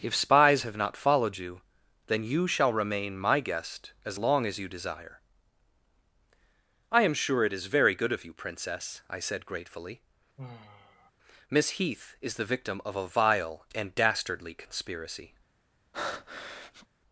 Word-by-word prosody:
If - - -2
spies 145 -1 +7
have 115 -3 -8
not 105 -1 -2
followed 125 -9 +3
you, 90 0 -10 0.5
then 110 0 0
you 155 +11 0
shall 135 -7 +3
remain 100 -2 -2
my 100 +8 +4
guest 85 -11 -7
as 95 - -7
long 130 +4 +2
as 105 0 -3
you 95 -2 -7
desire." 90 -2 -10 1.7
"I 235 0 +6
am 180 -7 +4
sure 130 -5 +1
it 105 - +2
is 95 -1 -6
very 95 - +5
good - - -1
of - - -4
you, - - -15
Princess," - - -8
I - - -7
said - - -4
gratefully. - - -11 1.5
"Miss 150 +2 +4
Heath 190 -4 -4
is - - -5
the - - -5
victim 130 -6 -3
of 105 -1 -7
a 95 -2 -5
vile 90 -7 +2
and 100 -4 -6
dastardly 90 -6 +1
conspiracy. 80 -1 -9
110 Hz, 145 wpm, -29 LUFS, 95-135 Hz, 1.7 s, spies